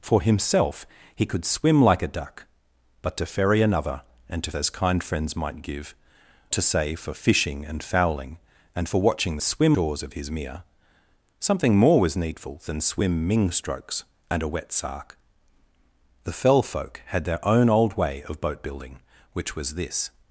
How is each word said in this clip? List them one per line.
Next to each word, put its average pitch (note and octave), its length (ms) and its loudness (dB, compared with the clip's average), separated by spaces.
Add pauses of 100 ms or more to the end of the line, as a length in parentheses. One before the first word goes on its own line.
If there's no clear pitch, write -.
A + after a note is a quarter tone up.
For G#2+ 200 4
himself, G2+ 640 2 (300)
he A2+ 100 2
could E2+ 200 -4
swim D#3 360 4
like G2+ 200 6
a F2+ 60 -2
duck: - 400 -10 (560)
but - 140 -4
to E2+ 100 -2
ferry G2+ 340 2
another, D2+ 400 0 (260)
and E2+ 160 -6
to D#2+ 100 -8
as D2 160 -2
kind F2+ 340 0
friends D#2 320 -4
might D2 280 -6
give, D2 320 -10 (580)
to - 80 0
say D#2 340 -2
for - 200 -10
fishing D2 500 0
and D2+ 180 -8
fowling, D#2 560 0 (360)
and F2 120 -2
for F#2+ 140 0
watching F#2+ 400 0
swim D3+ 360 2
shores D#2+ 300 0
of C#2 120 -12
his C#2+ 180 -10
mere, D2+ 320 -8 (760)
something D3 380 2
more C3 240 8
was E2+ 160 2
needful D#2 480 -6
than D#2 160 -4
swim E2+ 460 0
ming G2+ 240 2
strokes - 520 -8 (280)
and E2 100 -2
a D#2 60 -2
wet D#2 240 -6
sark. - 480 -10 (1040)
The F#2 100 -8
fell C3 300 4
folk - 440 -8
had E2+ 180 -4
their E2 220 -4
own A#2 220 6
old A2 260 4
way C#2+ 320 -2
of D#2 140 -8
boat D2+ 220 -4
building, C2 380 -10 (320)
which - 220 -6
was D2+ 200 -6
this. - 340 -6 (220)